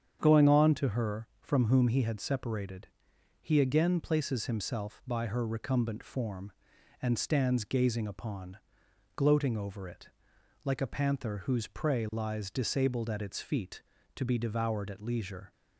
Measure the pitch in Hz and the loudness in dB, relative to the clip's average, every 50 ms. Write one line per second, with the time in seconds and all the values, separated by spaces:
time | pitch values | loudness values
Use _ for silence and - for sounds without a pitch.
0 | _ _ _ _ - 151 156 151 147 143 147 147 151 156 147 - 139 120 98 120 | _ _ _ _ 4 6 8 8 8 8 8 8 6 6 4 2 0 -2 0 0
1 | 117 107 104 110 113 _ _ _ _ - 147 131 120 107 131 131 123 120 117 135 | -2 -2 -4 -6 -8 _ _ _ _ 0 2 2 4 6 6 4 4 4 2 2
2 | 120 113 110 104 - - 143 131 - 120 110 104 98 90 92 92 - _ _ _ | 0 0 -2 -4 -2 -4 -4 -2 -2 -4 -4 -4 -4 -6 -8 -12 -14 _ _ _
3 | _ _ _ _ _ _ _ _ _ - 156 147 135 131 123 156 165 175 180 175 | _ _ _ _ _ _ _ _ _ 2 2 4 4 4 4 2 2 4 0 0
4 | - - 160 156 143 - 139 113 - - 113 110 - - 123 110 104 104 - - | 0 0 -2 -2 0 -2 -4 -4 -2 -2 -4 -4 -2 -4 -4 -4 -6 -6 -10 -14
5 | _ 120 120 117 117 104 104 123 117 110 113 110 - - 131 123 117 110 107 104 | _ -6 -4 -4 -2 -2 -2 -2 -2 -2 -4 -6 -2 0 0 0 0 0 -4 -8
6 | - - - 135 120 107 98 92 95 101 _ _ _ _ _ _ _ _ _ _ | -10 -8 -6 -4 -4 -4 -6 -8 -10 -12 _ _ _ _ _ _ _ _ _ _
7 | - 123 120 - - - 156 143 131 127 127 120 104 _ - 127 127 127 107 117 | 0 0 0 0 0 0 2 2 4 2 2 0 0 _ 0 2 2 2 2 0
8 | 110 107 95 - - 110 101 95 92 90 92 - _ _ _ _ _ _ _ _ | -4 -4 -6 -6 -6 -6 -6 -6 -8 -10 -12 -16 _ _ _ _ _ _ _ _
9 | _ _ _ - 139 147 151 147 143 131 113 107 101 101 95 104 95 90 92 _ | _ _ _ 0 4 4 4 4 4 0 -2 -2 -4 -6 -8 -8 -10 -10 -12 _
10 | - - _ _ _ _ _ _ _ _ _ _ _ 139 135 - 135 127 - - | -20 -20 _ _ _ _ _ _ _ _ _ _ _ -4 -2 -2 -4 -4 -2 0
11 | 143 139 139 - - 110 104 98 - - 127 120 107 - _ - - 156 135 120 | 0 0 0 0 -2 -4 -6 -4 -2 -2 -2 -2 -2 -4 _ -2 0 0 0 0
12 | 113 107 107 110 110 110 107 107 101 95 _ 135 117 - - 143 135 131 123 120 | -2 -2 -4 -4 -4 -4 -4 -6 -6 -4 _ -4 -4 -2 0 0 0 0 0 -2
13 | 113 110 107 101 104 98 - - - - 151 123 95 - - - _ _ _ _ | -4 -4 -4 -4 -6 -8 -8 -12 -6 -4 -4 -4 -4 -6 -12 -20 _ _ _ _
14 | _ _ _ - 135 117 123 120 113 113 104 117 113 113 110 104 101 98 98 92 | _ _ _ -6 -2 -2 0 -2 -2 -2 -2 -2 -2 -2 -2 -4 -4 -6 -8 -8
15 | 104 117 120 117 101 92 98 92 95 - _ _ _ _ _ | -6 -4 -2 -2 -4 -6 -10 -12 -12 -16 _ _ _ _ _